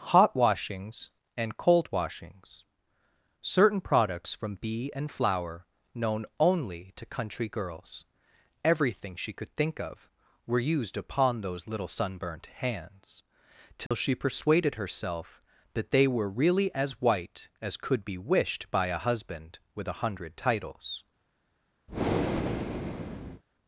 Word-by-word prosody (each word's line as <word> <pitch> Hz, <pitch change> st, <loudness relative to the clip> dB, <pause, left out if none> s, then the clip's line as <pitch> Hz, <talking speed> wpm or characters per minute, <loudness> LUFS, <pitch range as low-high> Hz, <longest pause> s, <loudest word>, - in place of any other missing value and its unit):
Hot -, -, +8 dB
washings 100 Hz, +3 st, +1 dB, 0.3 s
and 115 Hz, -2 st, -2 dB
cold 175 Hz, -1 st, +5 dB
washings, -, -, -5 dB, 0.7 s
certain 205 Hz, +1 st, +6 dB
products 95 Hz, -, +2 dB
from 105 Hz, -2 st, -6 dB
bee 115 Hz, +8 st, -4 dB
and 145 Hz, +2 st, -4 dB
flower 90 Hz, -, -1 dB, 0.3 s
known 110 Hz, -2 st, -1 dB, 0.2 s
only 100 Hz, -, +2 dB
to -, -, -10 dB
country 115 Hz, -1 st, -4 dB
girls, 90 Hz, -7 st, -7 dB, 0.6 s
everything 125 Hz, -, +2 dB
she -, -, -5 dB
could -, -, -10 dB
think 155 Hz, +1 st, 0 dB
of, -, -, -8 dB, 0.4 s
were 120 Hz, +1 st, +2 dB
used 135 Hz, -, 0 dB
upon 130 Hz, -4 st, +1 dB
those 90 Hz, -3 st, -6 dB
little 110 Hz, -5 st, -5 dB
sunburnt 90 Hz, -5 st, -2 dB
hands, 100 Hz, -5 st, -7 dB, 0.5 s
till -, -, -1 dB
she 130 Hz, -, +3 dB
persuaded 150 Hz, +1 st, +3 dB
herself 90 Hz, -4 st, -2 dB, 0.3 s
that -, -, -4 dB
they 135 Hz, 0 st, +7 dB
were 110 Hz, -6 st, 0 dB
really 180 Hz, -, +3 dB
as 135 Hz, -1 st, -2 dB
white 105 Hz, -8 st, +1 dB
as -, -, -1 dB
could 125 Hz, -7 st, -1 dB
be 100 Hz, -3 st, -6 dB
wished 90 Hz, -, +1 dB
by 95 Hz, -1 st, +2 dB
a 85 Hz, -2 st, -2 dB
husband 90 Hz, -9 st, -3 dB, 0.2 s
with -, -, -7 dB
a -, -, -5 dB
hundred 90 Hz, -7 st, -4 dB
titles. 120 Hz, -7 st, -2 dB
110 Hz, 125 wpm, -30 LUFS, 95-135 Hz, 0.7 s, Hot